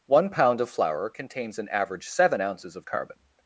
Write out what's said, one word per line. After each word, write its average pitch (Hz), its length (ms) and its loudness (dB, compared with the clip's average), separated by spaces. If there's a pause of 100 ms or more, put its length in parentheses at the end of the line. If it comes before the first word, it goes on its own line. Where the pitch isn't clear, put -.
One 170 240 4
pound 123 300 4
of 117 80 -2
flour 87 420 -2
contains - 480 -10
an 104 100 -8
average 95 400 -4
seven 160 320 2
ounces 95 340 -6
of 90 140 -16
carbon. - 320 -8 (280)